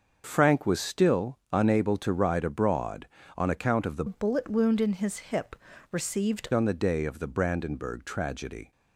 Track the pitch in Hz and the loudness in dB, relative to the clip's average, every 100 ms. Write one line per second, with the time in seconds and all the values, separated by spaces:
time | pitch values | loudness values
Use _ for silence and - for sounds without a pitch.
0 | _ _ - - 147 143 - 90 - - | _ _ -4 4 4 4 2 0 -2 2
1 | 180 101 110 135 _ 98 107 110 101 101 | 4 4 -2 -10 _ 2 4 4 2 0
2 | - 90 95 85 82 73 107 78 58 52 | 0 2 2 2 -2 0 0 2 -2 -10
3 | - - - - 90 - 123 113 95 78 | -16 -20 -20 -2 -2 0 0 0 0 -4
4 | 78 - 214 262 - 214 226 220 220 190 | -6 -2 -2 -2 -2 0 2 2 0 0
5 | 202 - - 185 - - - - - 175 | -4 -6 -4 -6 -4 -16 -20 -20 -8 -6
6 | - 196 208 214 - 117 110 85 98 80 | -4 -2 -2 -2 -2 2 2 2 0 2
7 | 76 73 78 67 90 87 80 69 65 60 | -2 -4 -4 0 0 0 -2 -6 -6 -8
8 | - - 76 64 67 55 53 _ _ | -8 -4 -4 -6 -10 -10 -14 _ _